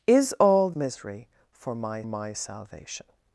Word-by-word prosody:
Is 265 +3 +6
all 195 -2 +6
misery 120 -6 -8 0.2
for 125 -2 -9
my 110 -1 -7
my 105 -1 -8
salvation? - - -11
120 Hz, 125 wpm, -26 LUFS, -, 0.2 s, Is